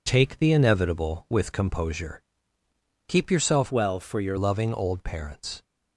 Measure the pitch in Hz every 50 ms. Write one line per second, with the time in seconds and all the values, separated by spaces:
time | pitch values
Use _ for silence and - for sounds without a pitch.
0 | _ - - 127 135 139 - - 160 156 160 151 135 113 107 92 90 85 85 80
1 | 80 80 80 87 - _ 120 107 87 - - - 101 92 - - 82 80 82 80
2 | 80 76 76 - _ _ _ _ _ _ _ _ _ _ _ _ _ _ _ _
3 | _ - - 180 180 - 185 160 - - 156 143 127 - 131 120 104 98 92 92
4 | - - - 110 98 95 95 98 98 101 101 104 110 113 113 - 98 90 92 95
5 | _ - - 80 76 73 76 _ - - - - _ _ _ _ _ _ _